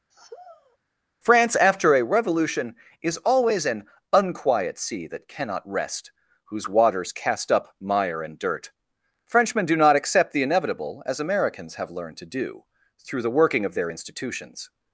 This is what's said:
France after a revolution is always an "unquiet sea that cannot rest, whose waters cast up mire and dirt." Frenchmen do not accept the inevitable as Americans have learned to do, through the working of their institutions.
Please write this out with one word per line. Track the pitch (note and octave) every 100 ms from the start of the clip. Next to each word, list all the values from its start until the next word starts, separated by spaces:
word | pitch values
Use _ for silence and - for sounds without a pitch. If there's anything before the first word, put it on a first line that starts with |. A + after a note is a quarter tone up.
| _ G5+ F#5+ C5+ F5+ D#5 C5 _ _ _ _ _
France | - A#3 A#3
after | - F#3 F#3+ E3
a | C3+
revolution | A#2+ G#3 A3+ E3 D3+ - A#2+ - - _
is | E3 E3
always | A3 C4 A3+ G#3
an | C#3+ A2 G2+ _ _
"unquiet | F#3+ F#3+ D#3+ C#3+ A#2 F2 -
sea | - G#2 D#2+
that | E2 _
cannot | - B2 F#2
rest, | G2 G2 D2 - - _ _ _ _
whose | G#2+ G2
waters | G#2 A2+ F#2 E2+
cast | - C3 G#2+ -
up | G#2+ - _
mire | G2 G2+ F#2+ D#2+
and | D#2+ D#2+
dirt." | F#2+ D#2+ - _ _ _ _ _
Frenchmen | _ A#3 A3+ A3+
do | D#3+ D#3+
not | D3+
accept | C#3+ - - -
the | C#3
inevitable | C3 F3+ C#3 E2+ D2+ A2 D3
as | C3
Americans | D3+ G3+ C3 - E2 -
have | F2
learned | F2 E2 D#2
to | E2+
do, | C3 F2 G#1+ _ _ _ _
through | - C3+
the | A#2
working | C3 D#3+ B2+
of | G2
their | F#2 E2+
institutions. | E2 - - C3 - D#2+ - - _ _